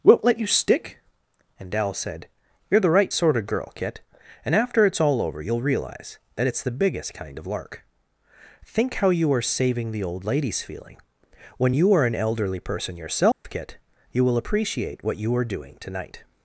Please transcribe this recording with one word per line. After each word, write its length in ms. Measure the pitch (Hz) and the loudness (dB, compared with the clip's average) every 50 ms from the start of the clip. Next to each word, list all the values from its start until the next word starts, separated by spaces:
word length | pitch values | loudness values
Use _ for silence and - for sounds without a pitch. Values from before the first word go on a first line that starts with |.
| - | 10
won't 200 | - 233 - - | 8 8 8 6
let 160 | 240 233 220 | 0 0 0
you 80 | - | -2
stick!" 520 | - - - - - 247 330 - - - _ _ _ _ _ _ _ _ _ _ _ _ _ | -2 -2 0 2 2 0 0 0 -12 -20 _ _ _ _ _ _ _ _ _ _ _ _ _
And 120 | 95 90 | -10 -6
Dal 220 | 98 107 104 101 95 | -2 -2 -2 -2 -4
said, 340 | - - 101 82 82 - - _ _ _ _ _ _ _ _ | -6 -8 -8 -8 -10 -14 -18 _ _ _ _ _ _ _ _
"You're 100 | 190 214 | 2 4
the 100 | 196 170 | 4 4
right 240 | 160 196 202 - | 4 4 2 2
sort 240 | - - 175 160 143 | 0 2 2 2 2
of 100 | 120 101 | 2 -2
girl, 260 | 107 107 92 - - - | -2 -4 -4 -4 -8 -8
Kit. 240 | - 92 101 - - - _ _ _ - - - - _ | -6 -6 -6 -6 -10 -20 _ _ _ -20 -20 -20 -8 _
And 100 | 120 151 | 0 0
after 300 | 202 240 247 - 233 214 | 0 0 2 2 4 4
it's 160 | 196 - - | 4 4 2
all 200 | 160 147 139 117 | 2 2 2 2
over, 200 | 92 82 71 78 | 0 -2 -4 -6
you'll 200 | 76 95 117 117 | -4 -2 -2 -2
realize 560 | 123 143 135 92 67 58 - - - - - _ _ _ _ | 0 0 0 0 -2 -6 -12 -14 -18 -18 -20 _ _ _ _
that 120 | - 123 | -2 -2
it's 160 | 131 - - - | -2 -2 -2 -4
the 80 | 127 | -4
biggest 420 | 120 139 190 196 127 82 - - - | -2 0 0 0 0 -4 -8 -10 -12
kind 240 | - - 76 69 | -12 -14 -12 -12
of 80 | 73 82 | -10 -6
lark. 380 | 90 104 92 - - - - _ _ _ _ _ _ _ _ _ _ _ - - - - _ - | -6 -6 -6 -6 -10 -18 -20 _ _ _ _ _ _ _ _ _ _ _ -20 -20 -20 -20 _ -20
Think 300 | - - - 240 262 - | -4 0 0 0 0 0
how 140 | - 202 190 | 2 2 2
you 240 | 185 170 165 151 139 | 4 4 2 2 2
are 80 | 123 | 2
saving 500 | 117 - - - 131 127 120 120 117 113 | 0 -2 -2 0 0 0 0 -2 -4 -4
the 120 | 110 107 98 | -4 -4 -4
old 200 | 87 87 92 92 | -4 -4 -4 -2
lady's 380 | 104 123 151 147 113 92 - | -2 -2 0 -2 -2 -4 -6
feeling! 360 | - - 78 - - - - - _ _ _ _ _ _ - _ - - - | -8 -8 -12 -12 -14 -16 -20 -20 _ _ _ _ _ _ -20 _ -20 -20 -2
When 160 | _ 127 127 | _ 2 2
you 200 | 127 139 170 208 | 4 4 4 6
are 140 | 202 165 131 | 6 4 4
an 80 | 117 117 | 2 0
elderly 460 | 87 110 110 113 110 104 95 95 90 | 0 -2 -2 0 0 -2 -2 -2 -4
person 360 | _ - 101 90 - - 87 | _ -6 -6 -6 -6 -8 -8
yourself, 540 | 85 80 80 - - 170 214 254 _ _ - | -10 -8 -8 -2 2 2 2 2 _ _ -10
Kit, 280 | - 87 80 - - - _ _ _ _ _ _ | -10 -10 -10 -10 -16 -20 _ _ _ _ _ _
you 120 | - 123 127 | 0 2 2
will 140 | 127 120 | 2 2
appreciate 680 | 120 - - - 214 220 - - - 98 76 73 - | 0 0 0 -2 0 0 -2 -2 -4 -4 -4 -6 -4
what 160 | - 85 82 | -4 -4 -4
you 160 | 90 107 110 123 | -2 -2 0 0
are 100 | 120 123 | 0 0
doing 320 | 113 104 80 67 67 - - | -2 -4 -6 -6 -12 -16 -14
tonight." 440 | - 95 95 95 82 - - - - _ _ _ | -12 -8 -8 -8 -10 -10 -14 -20 -20 _ _ _